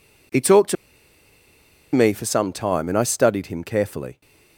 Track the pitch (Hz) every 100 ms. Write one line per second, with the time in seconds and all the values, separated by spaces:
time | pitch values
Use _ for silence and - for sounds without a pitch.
0 | _ _ _ 135 - 196 196 - _ _
1 | _ _ _ _ _ _ _ _ _ 135
2 | 110 101 113 117 101 - 104 87 82 101
3 | 120 - 117 101 90 85 - 107 98 82
4 | 65 - _ _ _